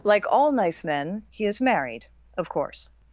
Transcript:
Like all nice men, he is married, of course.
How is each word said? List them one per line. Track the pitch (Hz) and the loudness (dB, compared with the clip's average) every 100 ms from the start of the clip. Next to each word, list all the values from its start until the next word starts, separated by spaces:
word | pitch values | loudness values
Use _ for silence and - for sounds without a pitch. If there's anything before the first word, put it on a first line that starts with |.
Like | 208 208 - | 4 2 4
all | 233 294 | 4 4
nice | 262 180 160 | 4 0 0
men, | 165 143 147 208 - | -2 -2 -4 -8 -12
he | - | -4
is | 208 208 | -4 0
married, | 254 185 131 117 - - - - | 2 2 -2 -10 -16 -20 -12 -10
of | 165 | -4
course. | 156 139 - - _ _ | -4 -4 -8 -16 _ _